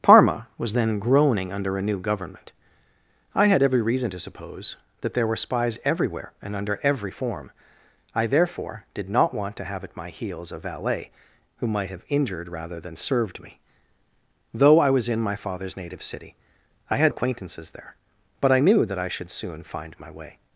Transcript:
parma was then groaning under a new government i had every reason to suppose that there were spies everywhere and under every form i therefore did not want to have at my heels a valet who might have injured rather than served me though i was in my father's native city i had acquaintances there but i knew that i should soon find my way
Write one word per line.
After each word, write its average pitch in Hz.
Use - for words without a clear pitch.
parma 135
was 110
then 110
groaning 110
under 98
a 98
new 101
government 98
i 208
had 185
every 127
reason 123
to 90
suppose 85
that 117
there 120
were 113
spies 120
everywhere 139
and 101
under 101
every 120
form 90
i 117
therefore 107
did 92
not 123
want 104
to 98
have 92
at -
my 90
heels 87
a 82
valet 87
who 120
might 104
have 90
injured 98
rather 85
than 82
served 117
me -
though 147
i 147
was 127
in 113
my 101
father's 92
native 87
city -
i 110
had 147
acquaintances 123
there -
but 135
i 131
knew 170
that 90
i 90
should 87
soon 82
find 80
my 76
way 78